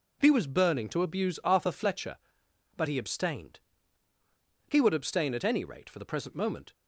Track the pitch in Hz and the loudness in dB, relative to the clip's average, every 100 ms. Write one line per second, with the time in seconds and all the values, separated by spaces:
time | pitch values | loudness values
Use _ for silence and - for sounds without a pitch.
0 | _ _ 294 277 143 139 185 139 107 165 | _ _ 4 6 2 2 2 2 -2 -2
1 | 175 185 185 160 175 185 180 - 208 - | -2 -2 -2 -2 2 2 2 -2 -2 -2
2 | - - _ _ _ _ _ - 151 139 | -8 -12 _ _ _ _ _ -6 -2 -2
3 | 104 - 175 127 73 - _ _ _ _ | -4 -4 -4 -4 -12 -20 _ _ _ _
4 | _ _ _ _ _ _ _ 294 233 156 | _ _ _ _ _ _ _ 4 4 2
5 | - 185 147 120 202 247 82 - - 101 | -2 -2 0 0 0 -2 -4 -12 -16 -14
6 | 98 - - 151 220 76 69 _ | -6 -6 -6 -4 -4 -4 -10 _